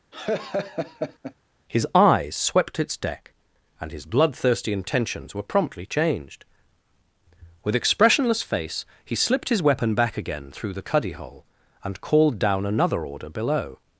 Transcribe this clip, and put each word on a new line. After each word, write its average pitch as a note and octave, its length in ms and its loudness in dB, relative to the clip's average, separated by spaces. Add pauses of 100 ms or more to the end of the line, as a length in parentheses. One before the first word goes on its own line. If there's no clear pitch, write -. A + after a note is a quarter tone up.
(1700)
His A#2 260 2
eyes B2 420 6
swept - 440 -2
its D#3 160 -4
deck, - 380 -8 (480)
and D#2+ 100 -8
his D2+ 140 -12
bloodthirsty B2 680 2
intentions G#2 640 -4
were G2+ 80 -4
promptly D#3 420 -2
changed. A2+ 600 -4 (1160)
With G#2 120 0
expressionless A3+ 680 2
face - 440 -4 (180)
he - 120 -4
slipped - 340 0
his G#3+ 120 0
weapon C3 320 2
back A2+ 240 0
again D2+ 340 -6
through G2 220 -6
the F#2+ 100 -8
cuddy A2+ 280 0
hole D#2 320 -12 (400)
and G2 180 -6
called D3+ 360 4
down G2 280 2
another G#2+ 380 0
order C#2+ 260 -10
below. A2 500 -4 (200)